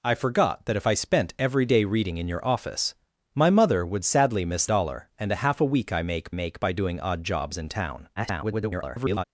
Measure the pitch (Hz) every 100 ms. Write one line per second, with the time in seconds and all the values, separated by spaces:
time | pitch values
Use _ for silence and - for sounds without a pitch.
0 | 120 117 131 127 123 - - 104 110 104
1 | - 175 90 - 131 135 123 120 101 110
2 | 95 82 87 87 123 123 - - - -
3 | _ _ _ 135 160 202 214 95 87 101
4 | 92 139 139 107 85 87 - 104 82 60
5 | - _ 104 101 139 143 143 139 110 87
6 | 85 85 - 90 85 - 98 92 92 87
7 | 87 85 82 85 71 87 78 110 82 64
8 | - - 110 87 107 107 110 92 67 117
9 | 135 101 92